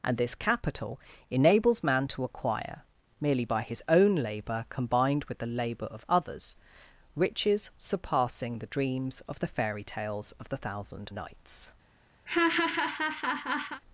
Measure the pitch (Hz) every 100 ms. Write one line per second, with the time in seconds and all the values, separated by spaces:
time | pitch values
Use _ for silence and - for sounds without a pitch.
0 | - 120 120 - - - - - 107 120
1 | - - _ 127 147 208 233 226 151 131
2 | 135 - 127 - 123 107 - - - _
3 | _ _ 147 131 117 110 110 117 - 165
4 | 202 180 110 107 - 113 117 - 120 123
5 | 135 143 - - 117 120 120 113 110 110
6 | - 175 - - - - - - - -
7 | - - 180 - 208 208 - - - 185
8 | - 143 120 - 120 113 110 143 135 131
9 | 131 - - - 170 - 110 104 - -
10 | 107 104 104 - - 139 107 101 98 98
11 | 107 101 - - - - - - _ _
12 | _ _ - 339 339 339 330 - 330 -
13 | 311 302 262 285 277 277 - 269 -